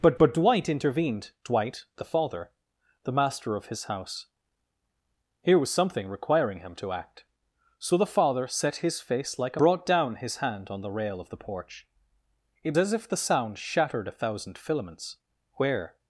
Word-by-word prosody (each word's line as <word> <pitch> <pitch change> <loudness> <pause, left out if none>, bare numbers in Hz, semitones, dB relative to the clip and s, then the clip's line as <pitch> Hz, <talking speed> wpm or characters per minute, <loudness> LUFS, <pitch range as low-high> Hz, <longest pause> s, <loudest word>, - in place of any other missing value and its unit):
But 165 -2 +7
but 155 -2 +7
Dwight 180 +3 +5
intervened, 145 -6 0
Dwight, - - -1
the - - -7
father, 150 - -2 0.5
the 130 - -3
master 140 -5 +1
of 100 - -7
his 115 -1 -7
house. 100 -3 -7 1.2
Here 180 +1 +8
was - - 0
something 175 - +1
requiring 100 - +1
him 90 0 -14
to - - -6
act. - - -9 0.5
So 175 - +2
the 210 - +4
father 135 -11 +2
set 145 +3 0
his 165 -1 -1
face 130 -2 -3
like 125 +2 -3
a 150 - 0
brought 175 +4 +5
down 165 -10 +3
his 120 0 -6
hand 100 -3 -4
on 100 0 -7
the 100 0 -7
rail 105 -3 -4
of 85 - -16
the - - -11
porch. - - -11 0.8
It 160 - -2
as 185 +5 +4
if 225 0 -1
the 190 - -2
sound 110 - +1
shattered - - 0
a - - -9
thousand 105 -5 -5
filaments 100 - -5 0.4
where? - - -1
140 Hz, 175 wpm, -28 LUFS, 105-165 Hz, 1.2 s, Here